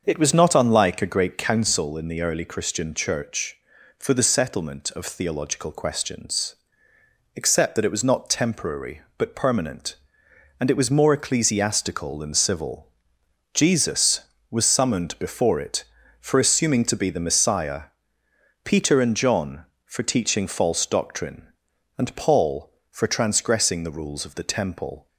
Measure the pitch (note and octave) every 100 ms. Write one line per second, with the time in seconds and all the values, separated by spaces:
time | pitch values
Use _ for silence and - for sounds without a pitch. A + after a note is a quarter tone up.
0 | - E3 D3 E3 E3+ D3 A#2+ A2 F#2 -
1 | F#2 G2 F2+ - - A2+ A2 - D2+ D#2
2 | D#2+ E2 E2+ D#2+ E2 - - - D#2+ D#2
3 | - D#2 D2 - - - _ _ - _
4 | - B2+ A2 - B2+ G2+ D#2 C#2 - F2
5 | F2 - F2+ D2+ D2 - E2 - D#2+ -
6 | - - - - - - _ _ _ _
7 | _ _ _ - - - D3+ - G#2 G#2
8 | B2+ B2+ - - A#2+ G#2+ F2 C#2+ B1+ D2
9 | _ _ A2 - C3 A#2 D#2+ C2 - -
10 | _ _ _ - _ _ B2+ C#3 A#2+ D3
11 | D3+ C#3+ - B2 A2 G2+ G#2 - - -
12 | C#2+ D2+ D2+ D2 - F2 D2 A#1 - _
13 | _ _ _ _ _ - D#3+ F3 - -
14 | - - _ _ _ A2+ - - C3 F#2+
15 | F2 - F2+ - A#2+ D#2+ C2 - - _
16 | _ _ - C3+ B2 - D#3+ B2+ A#2 G#2
17 | F#2+ E2+ E2+ - - G2 D2+ C#2+ - _
18 | _ _ _ _ _ _ - G3+ - C#3
19 | A#2+ G#2+ B2+ G2+ C#2+ C#2 - _ _ -
20 | A2+ B2+ G#2+ G#2+ F#2+ - F2 E2 - G2
21 | - - D2+ C#2 - _ _ _ _ -
22 | B2 - - C#3 D#2+ C#2 - _ _ -
23 | A2+ - A2 G#2 - A2+ - F2 E2 D2+
24 | D2 C#2+ D#2 - - - G2 E2+ C#2 C#2+
25 | _